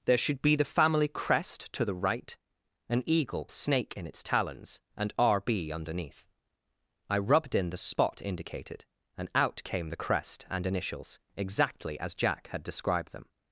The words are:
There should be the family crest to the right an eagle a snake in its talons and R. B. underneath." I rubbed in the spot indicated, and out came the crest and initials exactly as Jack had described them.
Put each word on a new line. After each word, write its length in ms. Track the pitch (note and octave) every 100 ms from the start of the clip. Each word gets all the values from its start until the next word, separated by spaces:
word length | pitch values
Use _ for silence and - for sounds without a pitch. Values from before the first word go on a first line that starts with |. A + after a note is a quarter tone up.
There 120 | - B2
should 240 | - C#3+
be 140 | D3
the 100 | D3
family 420 | C#3+ - D#3+ D#3 D3+
crest 640 | - - C3 - - -
to 120 | -
the 80 | G#2+
right 440 | F2+ F#2+ A#2 - - _ _ _ _ -
an 160 | A#2+
eagle 440 | B2 E3 C#3+ D#2+ -
a 40 |
snake 440 | - - C3+ - -
in 100 | E2
its 160 | -
talons 600 | - A#2+ F2 A#1 - - _ -
and 160 | G#2+ -
R. 220 | A#2+ G2+
B. 320 | A2 G#2+ D#2
underneath." 560 | D#2+ D#2+ E2+ D#2 - _ _ _ _ _ _ _ _ _
I 80 | G#2
rubbed 380 | G2+ D3+ - G#2
in 140 | F2+
the 80 | F2
spot 440 | - - A#2+ -
indicated, 600 | G2 F2+ - C2+ - - - _ _ -
and 140 | F#2
out 280 | C3 C#3+ -
came 240 | - F#2 D#2+
the 80 | D2+
crest 500 | - F#2 - - -
and 180 | F#2 F#2
initials 520 | F#2+ - C#2+ C#2 - _ -
exactly 600 | G2 - C#3 - - D2+
as 140 | F2
Jack 340 | - A2 D#2+ -
had 160 | E2+
described 500 | D#2+ - - F2 D#2+
them. 160 | G#1+ - _ _